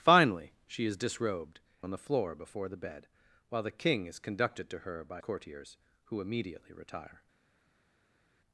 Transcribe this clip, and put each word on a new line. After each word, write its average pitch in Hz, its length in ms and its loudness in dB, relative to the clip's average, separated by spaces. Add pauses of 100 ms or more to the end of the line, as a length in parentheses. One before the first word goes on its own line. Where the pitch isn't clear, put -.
Finally, 139 500 8 (140)
she - 200 -2
is 104 120 -2
disrobed, 95 640 -4 (240)
on 92 80 -6
the 95 60 -4
floor 107 360 0
before 92 360 -8
the 95 80 -8
bed, 80 320 -10 (400)
while 113 140 -2
the 107 80 -2
king 113 360 0
is 82 140 -14
conducted 113 480 -2
to 90 100 -8
her 82 240 -8
by 87 180 -12
courtiers, 80 600 -10 (260)
who 107 160 -6
immediately 95 540 -6
retire. - 480 -14 (1300)